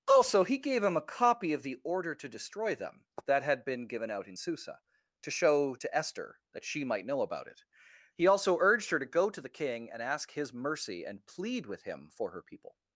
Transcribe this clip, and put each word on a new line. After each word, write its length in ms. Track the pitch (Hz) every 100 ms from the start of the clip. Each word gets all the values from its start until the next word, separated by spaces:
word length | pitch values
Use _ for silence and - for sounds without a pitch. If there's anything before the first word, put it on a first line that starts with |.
| -
Also 360 | 381 - 202
he 140 | 185 269
gave 260 | 277 254
him 140 | 202 175
a 40 |
copy 520 | 202 - 240 233 175
of 100 | 147
the 160 | 131 127
order 320 | 156 180 170
to 140 | 143 131
destroy 460 | 110 - 196 220
them, 300 | 123 85 - _ -
that 180 | - 139
had 200 | 139 131
been 240 | 123 123 117
given 220 | 120 110
out 180 | 101 95
in 100 |
Susa, 440 | 92 - 160 - - _ _ _ _
to 80 | -
show 440 | - 165 147 139
to 220 | 123 147 151
Esther 420 | 151 - 62 - _
that 120 | 80
she 200 | - 156
might 220 | 131 107 98
know 160 | 139
about 240 | 98 80 -
it. 160 | - _ _ - - _
He 120 | - 175
also 300 | 196 196 175
urged 300 | 190 226 -
her 80 | 160
to 60 |
go 240 | 131 165 202
to 120 | 196
the 80 | 131
king 420 | - 147 117 117
and 100 | 117
ask 300 | 120 147 -
his 220 | - 139
mercy 520 | 120 139 151 - 90
and 200 | 82 101 -
plead 400 | - 214 247 107
with 160 | 95
him 280 | 98 76 76
for 180 | - 101
her 120 | 87
people. 340 | - - - _ _